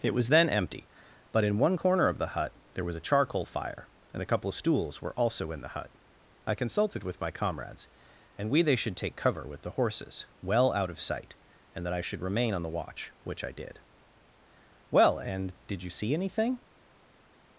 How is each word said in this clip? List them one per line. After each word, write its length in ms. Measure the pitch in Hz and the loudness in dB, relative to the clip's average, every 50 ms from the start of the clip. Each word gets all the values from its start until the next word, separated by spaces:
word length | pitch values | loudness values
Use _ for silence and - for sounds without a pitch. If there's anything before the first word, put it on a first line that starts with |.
It 120 | - 117 101 | 0 2 2
was 160 | 120 117 117 | 2 4 6
then 200 | 143 160 170 160 | 6 6 6 6
empty, 380 | - 104 95 - - - - _ - - - - - - - - | 4 2 0 0 -4 -12 -12 _ -20 -20 -20 -20 -20 -20 -20 0
but 120 | - 113 107 | 2 4 4
in 160 | 104 104 104 | 4 4 4
one 180 | 131 170 190 | 4 4 2
corner 320 | 170 - 185 185 185 147 95 | 2 2 2 4 6 4 2
of 100 | 85 - | 2 0
the 100 | 82 82 | -4 -2
hut, 260 | - 82 76 - - - _ - - | 0 -2 -2 -2 -4 -14 _ -10 -6
there 100 | - 87 | -4 -4
was 120 | 87 85 | -4 -4
a 60 | 82 | -6
charcoal 440 | - - 143 139 139 - - 98 87 | 0 2 4 4 4 2 0 -4 -4
fire, 420 | - - 76 - - - - - - - - - - - | -2 -4 -6 -6 -4 -8 -10 -16 -18 -20 -20 -20 -10 -6
and 80 | - | -6
a 40 | 92 | 0
couple 220 | - - - - 98 | 0 0 0 0 -2
of 60 | - | -4
stools 480 | - - 165 160 110 85 76 73 - | 0 0 2 2 2 0 -2 -6 -6
were 120 | - 92 - | -8 -6 -2
also 380 | - 120 113 - - 87 78 | 0 0 0 0 -2 -4 -4
in 100 | 80 71 | -4 -8
the 140 | 62 71 - | -8 -8 -8
hut. 140 | 76 - - - - _ - - - - - - - - | -8 -10 -10 -18 -20 _ -20 -20 -20 -20 -20 -20 -10 -4
I 80 | - 107 | -4 -2
consulted 500 | - 120 117 - 208 214 202 - 101 85 | -2 -2 0 2 0 0 0 -2 -4 -4
with 160 | 92 87 - | -4 -4 -4
my 100 | 85 82 | -6 -6
comrades, 580 | - - 107 95 85 71 58 50 52 - - - - - - - - - - _ _ - | -2 -2 -2 -2 -2 -4 -8 -10 -12 -14 -14 -16 -18 -20 -20 -20 -20 -20 -20 _ _ -6
and 120 | 104 107 | -4 0
we 120 | 127 160 | 2 2
they 140 | 170 156 131 | 4 4 2
should 200 | 113 - 113 92 | 2 2 -2 -2
take 200 | - - 87 - | -2 -4 -6 -6
cover 300 | - - 131 98 82 62 | 0 0 0 0 0 -8
with 160 | 67 73 76 | -8 -10 -8
the 100 | - 90 | -8 -6
horses, 540 | - - 123 110 - - - - - - - - - - | -2 0 0 0 0 -2 -4 -4 -6 -6 -6 -8 -14 -10
well 300 | - 92 101 120 127 127 | -2 2 4 6 6 4
out 180 | 82 101 95 85 | 4 2 0 -2
of 100 | 85 - | -2 -4
sight, 360 | - - 76 60 - - - - - - - - - - - | -2 -2 -2 -4 -6 -14 -20 -20 -20 -20 -20 -20 -20 -12 -8
and 100 | 90 87 | -4 -4
that 80 | 87 90 | -2 -2
I 60 | 87 | -2
should 220 | 87 - - 80 | -2 -4 -4 -4
remain 320 | 90 92 98 113 123 113 101 | -2 -2 0 0 2 0 0
on 80 | 87 | -2
the 120 | 85 80 80 | -2 -2 -4
watch, 380 | 82 80 - - - - - - _ - | -4 -6 -6 -10 -12 -12 -12 -14 _ -8
which 200 | - 80 - - | -8 -6 -6 -6
I 80 | 65 | -8
did." 300 | 65 - - - - - - _ _ - - - _ - _ - _ _ - - - - - - - - - _ | -8 -10 -12 -12 -14 -18 -20 _ _ -20 -20 -20 _ -20 _ -20 _ _ -20 -20 -20 -20 -20 -20 -20 -20 -10 _
"Well! 300 | 139 190 226 - 170 147 | 6 6 6 6 4 2
and 320 | 123 123 95 95 95 92 - - - - | -4 -4 -2 -2 -4 -4 -6 -12 -6 -6
did 140 | 101 87 | -6 -4
you 80 | 92 90 | -4 -4
see 240 | - - 107 107 139 | -2 -2 0 0 0
anything?" 460 | 170 190 190 - - 220 247 262 240 - _ _ - - _ - _ - _ - _ - _ _ _ _ _ - | 0 -2 -2 0 0 0 0 0 -4 -8 _ _ -20 -20 _ -20 _ -20 _ -20 _ -20 _ _ _ _ _ -20